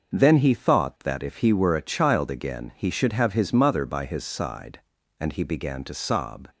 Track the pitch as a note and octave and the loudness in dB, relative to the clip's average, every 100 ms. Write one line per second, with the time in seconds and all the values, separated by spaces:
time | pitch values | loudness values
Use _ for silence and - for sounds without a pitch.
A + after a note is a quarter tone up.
0 | _ F#2+ C3+ D#3 C3+ A#2+ - B2+ C2+ _ | _ 4 6 6 4 2 2 2 2 _
1 | C#2+ C2+ C#2+ - A2+ G2+ F#2 D#2+ - - | -6 -4 -6 0 2 4 2 0 -2 0
2 | D3+ G#2 C#2+ C2 C#2+ A#1+ A#1+ - F#2+ - | 2 2 -2 -4 -6 -8 -12 -6 -6 0
3 | B2+ A2 A#2 G2 F#2 A#2+ C#3+ E2 C2 C#2+ | -2 0 0 0 2 4 4 2 -4 -6
4 | C#2 D#2 - - C#2 G#1 - - _ _ | -4 -6 -6 -6 -6 -6 -10 -12 _ _
5 | _ _ D#2+ F#2 D2+ D#2+ D2+ C2+ C2+ D2+ | _ _ -6 -4 -4 -4 -4 -6 -8 -10
6 | - G#2+ A#1 G#1+ C2 _ | -2 -2 -4 -12 -18 _